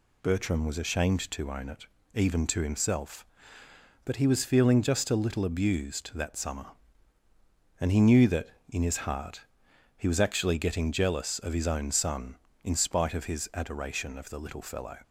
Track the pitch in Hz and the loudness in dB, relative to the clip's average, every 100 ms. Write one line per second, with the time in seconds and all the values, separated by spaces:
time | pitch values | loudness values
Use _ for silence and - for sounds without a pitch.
0 | _ _ 92 92 - 82 78 73 82 90 | _ _ 0 0 2 0 0 -4 -2 2
1 | 87 95 - - 69 69 67 - - _ | 2 2 -2 -8 -6 -6 -10 -12 -18 _
2 | _ 113 95 82 78 90 76 76 - 78 | _ 0 2 2 0 -2 -4 -2 -2 -4
3 | 71 - - _ - - - - - _ | -6 -16 -20 _ -20 -20 -20 -20 -20 _
4 | - 123 135 127 - 127 123 123 113 - | -8 0 2 2 4 6 8 6 4 -2
5 | - 110 113 110 95 85 101 87 69 - | 0 0 0 0 -2 0 0 0 -4 -10
6 | - 80 76 - 76 69 - - _ _ | -10 -8 -6 -6 -8 -8 -12 -20 _ _
7 | _ _ _ _ _ _ _ _ 90 104 | _ _ _ _ _ _ _ _ 2 6
8 | 107 123 117 82 - _ - 92 85 - | 8 8 8 4 -4 _ -8 -2 -2 -2
9 | - 69 71 - - _ _ _ _ _ | -4 -6 -8 -16 -20 _ _ _ _ _
10 | 92 85 101 - 92 82 87 87 80 76 | 0 2 2 2 0 0 0 0 -2 0
11 | 92 78 - - 87 82 80 78 71 - | 0 0 -4 -8 -4 -2 -2 -2 -2 -2
12 | 85 71 64 - _ _ - 85 - 90 | -2 -6 -10 -16 _ _ -4 -2 0 0
13 | 82 85 - 78 - 90 78 73 69 - | 0 -2 -6 -6 -6 -8 -8 -6 -6 -6
14 | 73 67 69 73 76 - - - 62 - | -8 -12 -12 -10 -10 -12 -10 -10 -10 -14
15 | - | -18